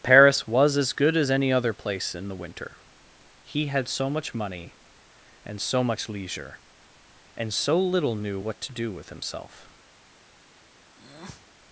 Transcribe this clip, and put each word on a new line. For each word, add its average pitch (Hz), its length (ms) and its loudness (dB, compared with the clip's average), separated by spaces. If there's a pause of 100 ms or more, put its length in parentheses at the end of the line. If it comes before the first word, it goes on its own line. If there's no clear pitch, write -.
Paris 135 440 8
was 139 300 4
as 135 160 0
good 156 220 2
as 151 140 2
any 135 240 2
other 120 200 2
place 98 420 -6
in 92 120 -8
the 98 80 -8
winter. - 420 -12 (680)
He 147 240 -4
had 135 200 -2
so 135 220 -2
much 147 240 -4
money 95 400 -6 (720)
and 104 160 -8
so 127 220 0
much 117 260 -2
leisure, 90 480 -10 (800)
and 110 160 -6
so 160 260 2
little 180 360 0
knew 104 240 -4
what 104 240 -6
to - 100 -12
do 117 200 -4
with 82 180 -12
himself. - 600 -12 (2000)